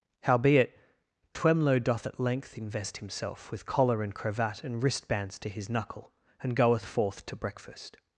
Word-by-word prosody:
Howbeit, 130 0 +5 0.6
Twemlow 155 -5 +4
doth 115 -3 -1
at - - -8
length 125 +1 -2
invest 105 -3 -6
himself 100 -2 -8
with - - -9
collar 120 -5 +3
and 100 -1 -5
cravat 110 +1 -3
and 120 -1 -5
wristbands 105 -7 -1
to 105 - -7
his 100 -1 -8
knuckle, 115 -3 -5 0.3
and 125 -2 -3
goeth 120 -4 +4
forth 100 0 -2
to - - -7
breakfast. - - -10
115 Hz, 155 wpm, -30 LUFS, 105-125 Hz, 0.6 s, Howbeit